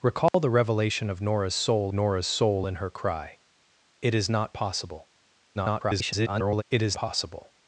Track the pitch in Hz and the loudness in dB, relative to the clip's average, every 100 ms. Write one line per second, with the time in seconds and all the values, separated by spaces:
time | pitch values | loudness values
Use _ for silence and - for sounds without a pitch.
0 | 123 - 165 180 147 120 113 107 107 - | 2 2 2 4 4 4 4 2 2 0
1 | 110 92 104 107 95 - - 110 98 98 | -4 -2 0 0 0 -2 2 2 2 0
2 | 104 95 90 - 110 98 95 90 95 - | 2 0 -2 2 2 2 -2 -4 -8 -4
3 | 101 80 73 - _ _ _ _ _ _ | -4 -4 -8 -16 _ _ _ _ _ _
4 | 120 113 95 110 107 - 104 - 87 78 | 0 2 2 0 -2 -4 -4 -4 -8 -14
5 | - _ _ _ _ 101 98 107 - 101 | -16 _ _ _ _ -2 0 0 0 0
6 | - 101 110 104 98 104 - 120 110 98 | -2 -2 0 0 0 0 0 0 0 -2
7 | - - - - - _ | -4 -4 -6 -12 -18 _